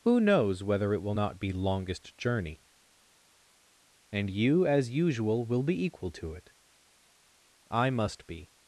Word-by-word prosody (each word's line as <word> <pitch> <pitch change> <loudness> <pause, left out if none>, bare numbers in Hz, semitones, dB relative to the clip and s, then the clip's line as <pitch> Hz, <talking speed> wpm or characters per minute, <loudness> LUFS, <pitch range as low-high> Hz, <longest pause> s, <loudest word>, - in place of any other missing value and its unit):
Who 240 +1 +5
knows 165 - +4
whether 100 0 +1
it 105 - -1
will 105 +1 -3
not 105 -3 -2
be 100 -1 -3
longest 95 -1 -4
journey?" 100 -10 -3 1.5
"And 100 -1 -2
you, 130 - +4
as 140 -5 +3
usual, 120 -7 +1
will 120 +2 0
be 175 +6 0
equal 125 - -5
to 80 -2 -10
it." - - -20 1.2
"I 120 +4 +2
must 110 -5 -3
be." - - -14
110 Hz, 145 wpm, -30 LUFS, 95-135 Hz, 1.5 s, Who